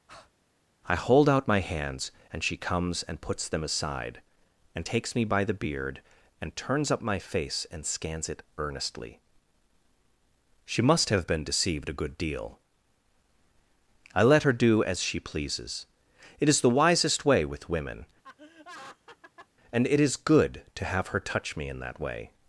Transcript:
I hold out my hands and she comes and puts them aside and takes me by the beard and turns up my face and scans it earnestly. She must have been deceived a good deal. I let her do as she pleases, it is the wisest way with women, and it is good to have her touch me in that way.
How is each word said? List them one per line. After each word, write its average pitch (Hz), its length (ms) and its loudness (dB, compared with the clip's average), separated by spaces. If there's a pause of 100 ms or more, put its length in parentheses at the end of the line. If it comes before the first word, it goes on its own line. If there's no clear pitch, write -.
(840)
I 87 100 2
hold 143 320 6
out 139 200 2
my 104 120 4
hands 71 520 -6 (200)
and 85 120 -6
she - 120 -2
comes 87 480 -2
and 82 160 -8
puts - 280 -6
them 80 160 -4
aside 67 560 -6 (540)
and 85 100 -6
takes - 320 -4
me 117 100 2
by 101 200 2
the 101 100 -2
beard 67 460 -6 (400)
and 87 160 -8
turns 143 340 -2
up 127 120 0
my 104 160 -2
face - 520 -6
and 78 160 -10
scans 80 420 -6
it 78 140 -10 (140)
earnestly. 67 640 -8 (1400)
She - 160 -2
must 147 300 4
have 95 160 2
been 80 180 0
deceived 73 440 -2
a 73 100 -8
good - 180 -6
deal. 67 420 -6 (1600)
I 98 80 4
let 143 220 6
her 143 100 4
do 117 320 6
as - 180 -2
she - 180 -4
pleases, - 680 -8 (540)
it 147 80 4
is 147 120 4
the 127 100 6
wisest 156 560 4
way 117 180 6
with 71 260 -8
women, 69 360 -4 (1700)
and 120 140 2
it 139 120 4
is 147 160 4
good 87 480 4 (120)
to 101 100 -6
have 92 240 -2
her 101 100 -2
touch - 380 -6
me 71 120 -6
in 65 120 -10
that 64 180 -10
way. 60 320 -8 (180)